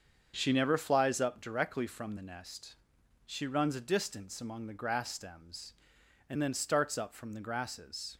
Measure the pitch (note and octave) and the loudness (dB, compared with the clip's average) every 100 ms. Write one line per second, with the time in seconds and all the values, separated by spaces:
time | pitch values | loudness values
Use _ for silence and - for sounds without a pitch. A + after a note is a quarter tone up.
0 | _ _ _ - C3+ C3 C3+ D#3 - C#3 | _ _ _ -2 4 4 6 2 6 6
1 | C3+ B2+ B2 G#2 A#2 A2+ D#3 - A#2 - | 6 4 0 0 -4 0 0 0 -4 -4
2 | A2 G2+ F#2+ F2+ F2+ - - - _ _ | -6 -6 -8 -12 -12 -14 -14 -20 _ _
3 | _ _ - - C#3 C#3+ D3+ C3 A#2 G3 | _ _ -10 -4 0 4 4 2 2 2
4 | - G#2+ F#2+ - A#2 A2+ A2 G2+ A#2+ A#2+ | 2 -8 -10 -8 -6 -4 -6 -4 0 0
5 | A2+ - F#2+ E2 E2 F2 - - _ _ | 0 -8 -10 -14 -14 -14 -14 -18 _ _
6 | _ _ _ D3 C#3+ B2+ - D3 C#3+ - | _ _ _ 0 0 0 4 4 4 0
7 | G#2 - A#2 G#2+ G#2 A#2 B2+ - C#2+ - | -4 -8 -8 -8 -4 -2 -4 -8 -10 -10
8 | - | -10